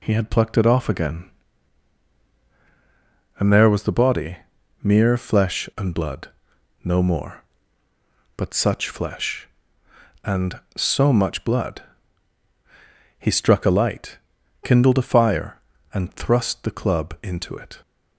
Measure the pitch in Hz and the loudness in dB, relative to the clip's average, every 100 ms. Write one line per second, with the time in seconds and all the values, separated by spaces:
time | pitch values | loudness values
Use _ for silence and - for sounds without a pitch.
0 | - 110 110 - 110 - 113 123 - 98 | -2 -2 0 0 2 2 4 2 0 -4
1 | 78 82 92 _ _ _ _ _ _ _ | -4 -6 -14 _ _ _ _ _ _ _
2 | _ _ _ _ _ _ _ _ _ _ | _ _ _ _ _ _ _ _ _ _
3 | _ _ _ _ 101 104 110 104 - 92 | _ _ _ _ 4 6 6 4 0 0
4 | 131 98 76 90 _ _ _ _ 101 104 | 0 0 -6 -12 _ _ _ _ 2 4
5 | 117 120 - 104 95 - - - 95 85 | 4 0 0 0 2 -4 -10 -8 -6 -4
6 | 78 67 - _ _ _ _ _ 87 90 | -6 -8 -16 _ _ _ _ _ -2 0
7 | 90 80 82 - _ _ _ _ _ _ | 2 0 -4 -16 _ _ _ _ _ _
8 | _ _ _ - 98 - 107 98 - - | _ _ _ -8 -6 -2 -2 -2 -8 -8
9 | 78 - - - - _ _ _ _ - | -10 -6 -10 -10 -16 _ _ _ _ -20
10 | - _ - 95 92 - _ - - - | -20 _ -4 -4 -4 -8 _ -8 -4 0
11 | 143 113 95 - - 123 - - - _ | 2 4 2 -2 -4 -4 -4 -12 -20 _
12 | _ _ _ _ _ _ _ - _ _ | _ _ _ _ _ _ _ -20 _ _
13 | _ _ 110 - - 101 101 90 113 - | _ _ -2 0 2 2 4 2 0 -6
14 | - - _ _ _ _ - 123 127 127 | -16 -20 _ _ _ _ 2 4 4 2
15 | - 123 113 82 82 - _ _ _ 98 | 2 2 4 0 -4 -16 _ _ _ -6
16 | 90 - - 123 - - 110 - 107 82 | -6 -8 -2 -2 -2 -6 -8 -4 -2 -2
17 | 76 - 98 90 - - - - _ _ | -4 -10 -8 -8 -8 -14 -16 -20 _ _
18 | _ | _